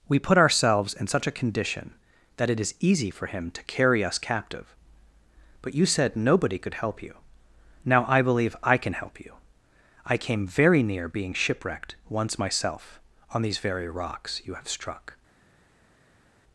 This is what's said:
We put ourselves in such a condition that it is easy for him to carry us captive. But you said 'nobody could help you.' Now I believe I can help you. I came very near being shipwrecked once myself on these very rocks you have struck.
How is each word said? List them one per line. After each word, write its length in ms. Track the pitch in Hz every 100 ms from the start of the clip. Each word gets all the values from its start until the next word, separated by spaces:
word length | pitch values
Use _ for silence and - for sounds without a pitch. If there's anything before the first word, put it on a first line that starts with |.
| -
We 120 | 139
put 180 | - 185
ourselves 560 | 156 - 120 104 101
in 140 | - 107
such 200 | 139 147
a 40 |
condition 640 | - 123 107 98 - - - _ _ _ -
that 120 | 120
it 100 | 113
is 160 | 101 -
easy 320 | 170 185 101
for 160 | - 90
him 240 | 95 85
to 120 | -
carry 400 | - - 131 117
us 140 | 92 -
captive. 580 | - 113 - - - _ - - _ _ _ - - -
But 120 | -
you 120 | 143
said 300 | 185 - 123
'nobody 420 | 110 113 175 127 95
could 180 | -
help 280 | - 113 -
you.' 160 | - - - - _ _ - -
Now 200 | 127 127 120
I 140 | 131
believe 340 | 127 120 117 -
I 140 | 123 127
can 160 | 104
help 260 | 85 - -
you. 180 | - - _ _ _ _ _ _
I 120 | - 123
came 300 | - 110 95
very 340 | - 156 170
near 260 | 110 92 85
being 260 | 110 92
shipwrecked 600 | - - 131 92 78 - - -
once 300 | 110 110 -
myself 600 | 98 - 98 76 - - _ _ _
on 120 | 117
these 160 | 110 98
very 300 | 104 92 87
rocks 520 | 87 87 - - -
you 100 | -
have 120 | 87 -
struck. 500 | - - - - - _ _ _ _ _ _ _ _ _ _ _ _ _